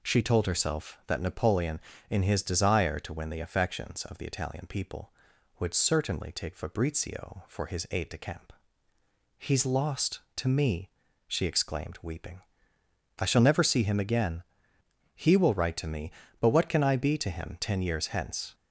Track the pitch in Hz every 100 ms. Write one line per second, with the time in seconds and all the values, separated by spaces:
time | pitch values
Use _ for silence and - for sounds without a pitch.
0 | - 123 113 113 101 87 80 76 - -
1 | - 69 90 - 117 95 85 82 - -
2 | _ 110 95 104 - 90 98 107 85 78
3 | - 80 80 80 82 95 90 - - 85
4 | - - - - 78 80 90 101 92 76
5 | - _ _ _ _ _ 87 - - 160
6 | - 78 76 - 82 - 80 - 135 147
7 | - - - - - - 80 87 - 92
8 | 80 - - 80 - - _ _ _ _
9 | _ _ _ _ - 135 131 131 147 135
10 | - - _ - 127 135 143 87 95 _
11 | _ _ _ - 87 - - 78 78 -
12 | 85 80 - 92 _ _ _ _ _ _
13 | _ - 104 120 123 156 156 131 101 101
14 | 101 117 95 82 - _ _ _ _ _
15 | _ - 156 190 170 95 85 - 80 78
16 | 78 - - _ 113 143 170 160 139 135
17 | 139 151 98 80 - 87 - 98 90 80
18 | - 101 - - - - _